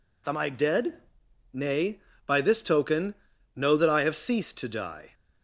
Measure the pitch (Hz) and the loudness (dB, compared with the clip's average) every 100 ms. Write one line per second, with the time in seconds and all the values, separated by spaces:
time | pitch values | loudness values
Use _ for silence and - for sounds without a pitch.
0 | _ _ - 151 151 131 147 185 247 - | _ _ -8 -4 -4 0 0 2 -2 -8
1 | _ _ _ _ _ 131 143 139 185 214 | _ _ _ _ _ -6 -2 -2 -2 -6
2 | _ _ - 143 143 226 - 151 143 156 | _ _ -2 2 4 2 4 2 2 -2
3 | 196 - _ _ _ - 139 151 160 151 | -2 -8 _ _ _ -2 2 4 4 4
4 | 147 151 - 240 - - 120 110 90 78 | 0 -2 -2 -2 -2 -6 -8 -6 -8 -12
5 | - _ _ _ | -18 _ _ _